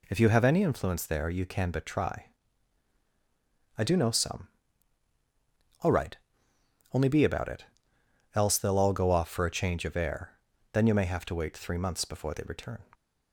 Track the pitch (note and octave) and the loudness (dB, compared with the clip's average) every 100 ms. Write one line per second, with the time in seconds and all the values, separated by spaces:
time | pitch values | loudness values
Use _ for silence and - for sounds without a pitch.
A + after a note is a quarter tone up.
0 | - F#2+ A2+ A2+ B2 E3+ G3 B2 F#2+ E2+ | -6 2 4 6 4 4 0 -2 -4 -4
1 | - D#2 E2 F2+ F2+ - F2+ E2 - - | -4 -4 -2 -4 -4 -2 -2 -4 -6 -6
2 | F#2 - - _ _ _ _ _ _ _ | -6 -8 -16 _ _ _ _ _ _ _
3 | _ _ _ _ _ _ _ - A2 F3+ | _ _ _ _ _ _ _ -6 0 2
4 | A#2 - - - F2+ _ _ _ _ _ | 2 0 -4 -8 -14 _ _ _ _ _
5 | _ _ _ _ _ _ _ _ E3+ F#2 | _ _ _ _ _ _ _ _ 2 2
6 | - - _ _ _ _ _ _ _ C3 | 0 -12 _ _ _ _ _ _ _ 2
7 | C3+ D3+ B2 - - - - _ _ _ | 4 4 4 2 -4 -10 -16 _ _ _
8 | _ _ _ G#2 G#2 - G2+ G2 G2 F#2+ | _ _ _ 0 2 2 2 2 2 4
9 | F2+ F2 E2 - F2 - F#2 E2+ E2 F2 | 2 2 0 -2 -4 -2 -2 -2 -4 -4
10 | D#2 - - _ _ _ _ G#2+ A2+ G#2 | -4 -6 -12 _ _ _ _ 2 2 2
11 | F2+ F2+ - E2+ D#2 - - F2 F#2 E2 | 0 -4 -6 -6 -6 -8 -8 -4 -4 -6
12 | - - D#2 - - - - A2 - _ | -8 -8 -8 -8 -10 -12 -12 -14 -16 _
13 | _ _ _ | _ _ _